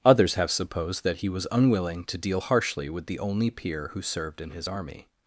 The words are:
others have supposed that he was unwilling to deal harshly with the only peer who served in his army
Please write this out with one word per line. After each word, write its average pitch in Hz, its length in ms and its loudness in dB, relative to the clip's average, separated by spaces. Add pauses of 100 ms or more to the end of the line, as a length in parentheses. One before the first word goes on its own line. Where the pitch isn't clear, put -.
others 110 300 8
have 87 160 0
supposed 87 540 -4
that 90 140 0
he 98 120 -4
was 92 220 -4
unwilling 95 540 2
to - 120 -8
deal 92 240 -2
harshly - 480 0
with 80 180 -6
the - 140 -6
only 104 300 0
peer 78 420 -6
who 98 100 -6
served 80 380 -6
in 82 120 -10
his 87 180 -8
army 95 400 -10 (200)